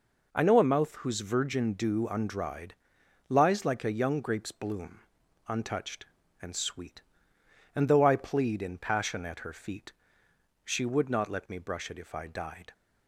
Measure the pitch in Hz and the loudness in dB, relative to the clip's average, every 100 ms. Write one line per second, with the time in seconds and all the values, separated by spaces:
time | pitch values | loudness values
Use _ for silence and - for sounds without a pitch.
0 | _ _ _ - 170 233 143 139 156 - | _ _ _ 0 6 6 6 4 0 -2
1 | 135 110 98 123 139 131 117 95 113 107 | -4 -4 0 0 2 0 0 0 0 0
2 | 113 104 107 98 80 73 87 - _ _ | 0 -2 -2 -2 -4 -6 -14 -18 _ _
3 | _ _ _ 131 160 202 156 123 113 107 | _ _ _ 4 6 4 -2 -2 -2 0
4 | 127 147 - 110 - - 107 104 82 98 | 0 0 -2 -4 -4 -8 -6 -6 -8 -16
5 | _ _ _ _ - 113 110 98 - - | _ _ _ _ -6 -4 -2 -6 -6 -14
6 | - _ _ _ 85 85 - - 85 - | -18 _ _ _ -12 -6 -8 -8 -14 -16
7 | _ _ _ _ _ _ _ 143 139 147 | _ _ _ _ _ _ _ -2 4 8
8 | 143 135 - 143 127 104 95 90 - 107 | 8 4 0 0 0 -2 -6 -8 -2 -2
9 | 104 95 87 82 85 - - 95 - _ | -2 -6 -8 -8 -12 -12 -12 -12 -14 _
10 | _ _ _ _ _ _ - - 120 135 | _ _ _ _ _ _ -6 -2 0 0
11 | 131 120 104 98 - 90 90 85 - 85 | 2 0 0 -4 -6 -10 -6 -6 -6 -12
12 | 85 78 80 85 82 85 90 _ _ _ | -10 -10 -8 -8 -10 -12 -20 _ _ _